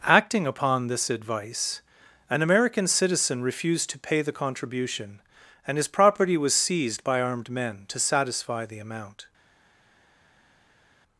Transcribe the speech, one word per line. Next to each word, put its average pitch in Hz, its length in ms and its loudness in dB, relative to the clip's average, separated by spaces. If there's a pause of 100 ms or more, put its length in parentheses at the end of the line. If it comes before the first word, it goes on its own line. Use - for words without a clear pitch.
Acting 185 440 4
upon 131 400 0
this 123 240 -2
advice, 110 680 -6 (460)
an 139 140 0
American 202 460 2
citizen 170 560 0
refused 165 480 -2
to - 80 -10
pay 156 240 0
the 147 80 -2
contribution, 123 920 -6 (460)
and 143 100 -2
his 151 100 0
property 196 500 6
was 143 180 2
seized 143 480 0
by 127 180 2
armed 123 300 -4
men 113 380 -6
to 127 100 -8
satisfy 123 680 -2
the 107 140 -14
amount. 107 480 -12 (1900)